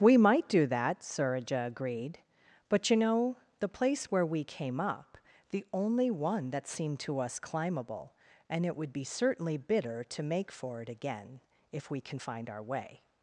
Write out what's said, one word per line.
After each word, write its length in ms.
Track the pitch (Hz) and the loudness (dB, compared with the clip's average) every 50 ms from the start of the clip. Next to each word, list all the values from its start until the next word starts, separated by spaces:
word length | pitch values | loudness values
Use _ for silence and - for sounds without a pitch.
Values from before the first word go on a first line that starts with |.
"We 160 | 196 233 262 | 10 10 10
might 320 | 247 214 202 233 330 - - | 10 10 8 8 4 2 4
do 160 | - 175 151 | 4 4 6
that," 380 | 123 127 120 120 139 185 _ - | 6 2 0 0 0 -2 _ -8
Surajah 600 | - - - 143 131 127 131 120 - 139 127 120 | -8 -2 0 0 0 0 -2 -2 -2 -2 -2 -2
agreed; 500 | 123 117 - 135 127 120 113 120 147 170 - _ _ _ _ _ - - _ _ _ | -4 -6 -6 -4 -4 -4 -4 -6 -6 -8 -12 _ _ _ _ _ -20 -20 _ _ _
"but 200 | 208 202 - - | 0 2 4 4
you 80 | 233 | 4
know, 400 | 220 220 220 226 226 240 254 247 - _ _ _ _ | 4 6 4 4 2 2 0 -2 -6 _ _ _ _
the 80 | 208 | -6
place 380 | 196 - - 247 262 285 285 - - | -6 -2 0 2 2 2 0 -2 -2
where 160 | 202 185 175 | 2 2 2
we 180 | 156 165 156 147 | 2 0 -2 -2
came 360 | - - - 156 127 123 143 | -4 -6 -6 -4 -4 -2 -2
up 360 | 185 202 120 - 147 _ - - _ _ - - _ _ | -2 -2 -4 -6 -10 _ -20 -20 _ _ -20 -20 _ _
the 120 | - 196 196 _ | -6 -6 -6 _
only 380 | - 190 202 214 233 247 254 254 | -4 -2 0 0 2 2 2 2
one 400 | 214 147 147 165 214 208 131 131 | 0 0 0 0 0 -2 -2 -2
that 180 | 143 139 - | -4 -4 -6
seemed 320 | - - - 160 151 147 135 | -6 -6 -4 -2 -2 -2 -4
to 180 | - - 147 135 | -4 -4 -2 -2
us 180 | 127 120 - | -2 -4 -6
climbable, 800 | - - - - 160 160 180 180 139 117 - 110 - 135 139 _ _ _ - - _ _ _ | -10 -10 -6 -4 -2 -2 -2 -2 -4 -4 -6 -10 -10 -10 -14 _ _ _ -20 -20 _ _ _
and 160 | 147 170 175 | -2 -2 0
it 100 | 175 151 | -2 -2
would 160 | 147 156 139 | -4 -6 -6
be 120 | 127 143 135 | -6 -8 -8
certainly 540 | - - - 240 262 - - 165 165 156 | -8 -4 0 0 0 0 0 -2 -4 -4
bitter 460 | 143 131 - 220 220 139 120 113 117 123 | -4 -2 0 0 0 0 -2 -6 -8 -8
to 180 | _ - - 151 | _ -8 -6 -4
make 280 | 147 165 185 196 - | -2 -2 -2 -4 -6
for 300 | - - - 127 120 117 | -10 -10 -10 -8 -8 -8
it 80 | 117 117 | -10 -10
again, 500 | 117 110 - 139 120 104 101 101 131 131 _ _ _ _ _ _ | -10 -8 -6 -6 -6 -6 -10 -14 -18 -20 _ _ _ _ _ _
if 200 | - 147 - - | -10 -10 -6 -4
we 100 | 147 135 | -6 -6
can 160 | - - 143 | -6 -8 -10
find 340 | 131 - 139 120 113 117 117 | -8 -6 -6 -6 -6 -8 -8
our 140 | 104 107 | -10 -10
way." 400 | 107 110 135 131 - - - - _ _ _ _ | -8 -6 -6 -6 -6 -10 -18 -20 _ _ _ _